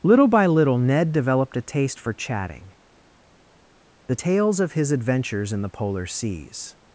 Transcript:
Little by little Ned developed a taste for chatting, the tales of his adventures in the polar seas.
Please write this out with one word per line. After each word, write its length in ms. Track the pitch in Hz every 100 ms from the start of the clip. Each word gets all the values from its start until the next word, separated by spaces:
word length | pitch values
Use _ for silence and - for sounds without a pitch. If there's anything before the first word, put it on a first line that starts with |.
Little 240 | 165 254 277
by 200 | 220 190
little 320 | 160 143 123
Ned 320 | 123 143 170
developed 440 | 151 127 131 131
a 60 | 123
taste 380 | - 147 135 -
for 120 | 117
chatting, 640 | 107 - 110 92 71 95 _ _ _ _ _ _ _ _ _ _ _ _ _ -
the 100 |
tales 460 | 127 170 190 214 190
of 140 | 180
his 180 | 156 143
adventures 600 | 143 117 131 127 104 101
in 100 | 107
the 80 | 101
polar 360 | - 101 95 90
seas. 720 | - 113 87 60 - - - _